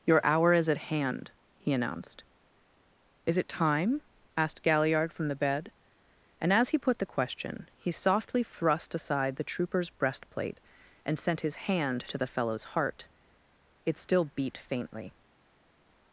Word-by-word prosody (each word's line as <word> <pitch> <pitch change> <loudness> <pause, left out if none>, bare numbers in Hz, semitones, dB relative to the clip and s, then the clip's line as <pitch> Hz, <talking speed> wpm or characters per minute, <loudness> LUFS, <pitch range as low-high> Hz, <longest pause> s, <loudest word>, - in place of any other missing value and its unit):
"Your 160 -1 +7
hour 160 +3 +6
is 170 -2 +5
at 150 -2 0
hand!" 140 -5 -1 0.3
he 150 - -1
announced. 120 -3 -3 1.0
"Is 165 +2 +3
it 185 - +2
time?" 170 - +2 0.3
asked 160 -1 0
Galliard 155 +1 +4
from 160 - -3
the 140 - -1
bed. 145 +8 -1 0.7
And 170 +3 +2
as 235 +5 +6
he 310 - +3
put 255 -3 +2
the - - -1
question - - -4
he 175 - -3
softly 205 +8 +2
thrust 165 -8 0
aside 140 -4 -1
the 155 - -3
trooper's 175 +1 -2
breastplate, 135 -2 -3 0.5
and 155 +2 -1
sent 170 -2 0
his 155 +4 -4
hand 140 -10 +1
to - - -4
the 130 - 0
fellow's 115 -4 -3
heart. - - -1 0.8
It 160 -1 +1
still 180 -2 +3
beat 140 -3 -4
faintly. 120 -4 -7
155 Hz, 150 wpm, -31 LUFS, 140-175 Hz, 1.0 s, Your